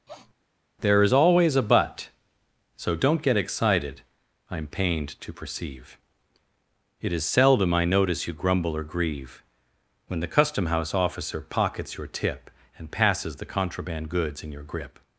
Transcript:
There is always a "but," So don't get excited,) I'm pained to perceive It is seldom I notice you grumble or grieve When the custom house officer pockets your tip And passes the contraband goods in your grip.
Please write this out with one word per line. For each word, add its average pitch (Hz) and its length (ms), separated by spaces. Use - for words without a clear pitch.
There 104 200
is 101 100
always 165 440
a 135 60
"but," 104 460
So 85 180
don't 143 260
get 123 140
excited,) 92 640
I'm 82 160
pained 82 540
to - 100
perceive - 680
It 98 100
is 82 140
seldom 123 480
I 85 100
notice 90 420
you 87 60
grumble 85 420
or 78 100
grieve 78 600
When 90 120
the 87 140
custom 139 340
house 82 260
officer 90 480
pockets - 560
your 78 80
tip - 440
And 80 120
passes 95 460
the - 100
contraband 82 600
goods 80 340
in 78 100
your 71 120
grip. 73 360